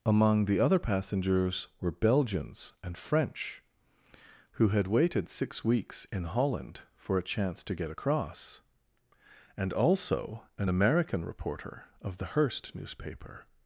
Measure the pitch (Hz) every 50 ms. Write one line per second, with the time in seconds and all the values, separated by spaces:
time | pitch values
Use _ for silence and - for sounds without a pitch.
0 | _ 113 107 107 110 107 107 107 104 95 101 87 113 147 190 180 - 117 101 95
1 | 95 - 104 95 92 95 95 92 92 92 90 - - - _ _ - 87 85 _
2 | - 107 123 147 139 110 98 80 67 57 - - - - - _ - 92 87 -
3 | - - 151 160 143 - - - - - - - _ _ _ _ _ _ _ _
4 | _ _ - - - - - - _ _ _ - 113 101 101 107 95 92 104 123
5 | 160 180 - 110 85 - - - 139 - - - - 110 123 117 - - - -
6 | - - - 95 85 82 92 117 135 147 120 76 - 57 - - - _ _ _
7 | - - 98 92 87 - - - 101 92 87 - - - 95 82 85 76 78 -
8 | - 139 151 151 95 73 - - - - - - _ _ _ _ _ _ _ _
9 | _ _ _ _ _ - - - - _ _ - 98 95 - - 117 147 190 185
10 | - - 85 62 52 - 117 110 - _ _ - 101 95 90 92 98 113 147 175
11 | 160 - - 87 85 92 87 - - 80 73 - - - - - - - _ _
12 | - 101 92 - 92 - - 151 151 123 - - - - - 98 - - - -
13 | - 78 - - - - - - - _ _ _ _